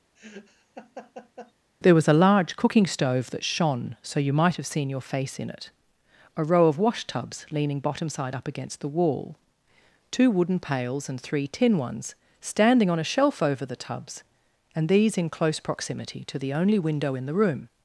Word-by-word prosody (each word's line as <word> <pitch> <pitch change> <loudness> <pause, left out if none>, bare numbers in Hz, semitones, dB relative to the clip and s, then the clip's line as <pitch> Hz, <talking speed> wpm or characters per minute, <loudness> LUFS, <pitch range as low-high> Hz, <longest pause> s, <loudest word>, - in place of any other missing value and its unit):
There 180 -3 +9
was 155 - +4
a 155 +1 +7
large 190 -3 +5
cooking 230 -4 +4
stove 130 -4 -1
that - - -9
shone 140 -8 -1
so 150 - -3
you 140 -1 -1
might 165 +3 +3
have 145 -3 -7
seen 145 -3 -3
your 135 -1 -6
face 135 0 -6
in - - -8
it, - - -14 0.7
a 160 - -1
row 170 0 +6
of 155 - 0
wash 230 +3 0
tubs, - - -8
leaning 145 -2 -2
bottom 150 +3 -4
side 135 -2 -6
up 130 - -9
against 140 -3 -9
the 150 - -6
wall, 170 +4 -2 0.7
two 255 0 +4
wooden 180 -3 +1
pails 135 -2 -5
and 130 -2 -7
three 140 +2 -4
tin 225 - +2
ones, 120 -5 -7 0.2
standing 220 -3 +4
on 170 - 0
a 160 - -2
shelf 280 -4 +2
over 140 -3 0
the 125 -2 -11
tubs, - - -11 0.5
and 160 -1 -1
these 205 +1 +4
in 165 -4 -1
close 155 -1 -1
proximity - - -7
to - - -8
the 135 -1 -5
only 195 +8 +2
window 150 -5 -2
in 130 0 -7
the 145 +4 -6
room. 170 - 0
155 Hz, 185 wpm, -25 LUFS, 140-180 Hz, 0.7 s, There